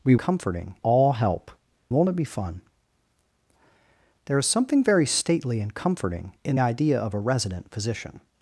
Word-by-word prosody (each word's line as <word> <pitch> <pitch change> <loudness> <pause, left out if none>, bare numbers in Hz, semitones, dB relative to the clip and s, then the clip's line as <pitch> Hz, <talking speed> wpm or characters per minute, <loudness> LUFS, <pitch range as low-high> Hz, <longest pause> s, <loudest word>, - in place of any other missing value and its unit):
We 130 -3 +7
comforting 100 - -3
all 130 +5 +5
help, 115 -2 -2 0.4
won't 165 +7 +4
it 185 - -2
be 165 - -1
fun? 95 - -8 1.6
"There 140 0 0
is 140 - +2
something 270 +4 +4
very 195 - +4
stately 125 -4 +1
and 105 +1 -6
comforting 95 - -4
in 140 - -1
idea 125 +3 +2
of 110 -3 -5
a 105 - -3
'resident 105 -7 -2
physician.' 115 -1 -7
125 Hz, 150 wpm, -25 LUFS, 105-155 Hz, 1.6 s, We